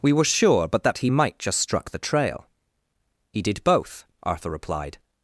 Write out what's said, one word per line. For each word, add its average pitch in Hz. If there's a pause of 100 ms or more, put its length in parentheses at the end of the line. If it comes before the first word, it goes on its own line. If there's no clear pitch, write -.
We 143
were 156
sure 127
but 104
that -
he 127
might 135
just -
struck -
the -
trail." 139 (840)
"He 107
did 104
both," - (180)
Arthur 85
replied. 78 (260)